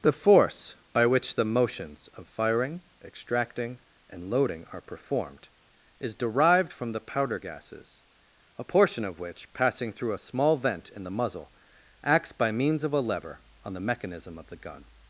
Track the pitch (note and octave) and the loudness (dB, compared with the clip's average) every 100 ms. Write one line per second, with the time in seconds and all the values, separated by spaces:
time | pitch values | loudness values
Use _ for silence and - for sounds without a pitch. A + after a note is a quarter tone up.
0 | - - G#3 F#3+ G2+ - - - _ A#2+ | 2 4 8 8 8 0 -14 -16 _ 4
1 | A#2+ B2+ - - A2 A#2 A#2+ - E2 - | 4 4 2 -2 2 2 2 -2 -10 -12
2 | - - F2 - A2 A2+ C3 F3 _ _ | -18 -18 -14 -2 0 0 -2 -8 _ _
3 | - - - A#2+ A#2 - A#2+ B2 _ _ | -18 -16 -2 -2 -2 -4 -8 -10 _ _
4 | _ F2+ F2+ B2 C3 E2 - F#2 - F2 | _ -12 -2 0 0 -2 -10 -14 -12 -14
5 | - C3+ D#2 C#2 - _ _ _ _ _ | -4 -4 -4 -12 -20 _ _ _ _ _
6 | A#2+ A2 A#2+ A2+ D#3+ F3+ E3 - A#2+ A2 | -10 -4 -2 4 6 4 2 -6 -6 -6
7 | - C#3 C#3 G2 F2+ D2 - - - - | -6 -4 -2 -4 -6 -12 -16 -18 -18 -20
8 | _ _ _ _ _ - B2+ F3+ G3+ - | _ _ _ _ _ -14 0 4 4 2
9 | G2+ F2 F2 - - - B2+ - A#2 - | -6 -6 -10 -12 -18 0 0 0 -8 -4
10 | A#2 G2 - B2 D3 D3+ B2 F2 - G#2 | -4 -4 -6 0 2 2 0 -4 -10 -12
11 | F2+ G2+ A#2 F2 D2 _ _ - _ _ | -6 -2 -4 -4 -14 _ _ -20 _ _
12 | - D#3+ - - A2+ A2 C#3+ D#3 D3 C#3+ | 0 0 0 -2 0 2 0 0 0 0
13 | A#2 F2 D#2+ - - _ - F#2 G#2 A#2+ | 0 -4 -6 -16 -20 _ -12 -6 -4 -4
14 | F#2 F2 F2+ E2 - D#2+ - C#2+ B1 - | -6 -10 -12 -16 -16 -14 -14 -14 -20 -20